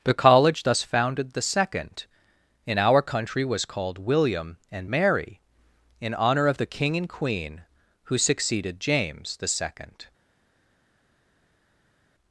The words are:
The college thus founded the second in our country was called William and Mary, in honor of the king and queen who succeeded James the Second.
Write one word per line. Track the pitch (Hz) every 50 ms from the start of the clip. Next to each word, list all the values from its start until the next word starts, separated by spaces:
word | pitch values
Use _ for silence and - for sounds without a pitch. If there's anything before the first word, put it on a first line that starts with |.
| _
The | 131 123
college | - - 131 127 131 139 165 156 - -
thus | 127 120 -
founded | - - - 120 120 127 131 135 135 131 -
the | - -
second | - - 196 190 - - 87 78 85 - - - _ _ _ _ _ _ _ _ _ _ _ _
in | - 107 98
our | 101 110 131 139 -
country | - - 113 113 - - 131 135
was | 131 117 95 -
called | - - 101 95 92 90 95
William | 95 110 139 160 156 127 95 82 82 82 85 _ _ _
and | - 95 92
Mary, | 92 117 151 190 202 165 98 - - - _ _ _ _ _ _ _ _ _ _ _ _ _
in | 117 110 110
honor | - 110 120 135 143 143
of | 143 135
the | - 120
king | - - - 143 143 156
and | 170 180 175
queen | - - 156 131 110 90 80 76 80 87 85 _ _ _ _ _ _ _ _
who | - 131
succeeded | 120 - - - - - - 120 104 90 95 90 92
James | - - 147 143 104 78 76 - 82 - -
the | _ -
Second. | - - - 82 78 _ - - - - - - - _ _ _ _ _ _ _ _ _ _ _ _ _ _ _ _ _ _ _ _ _ _ _ _ _ _ _ _ _ _ _ _ _ _ _ _ _ _ _ _ _ _ _ _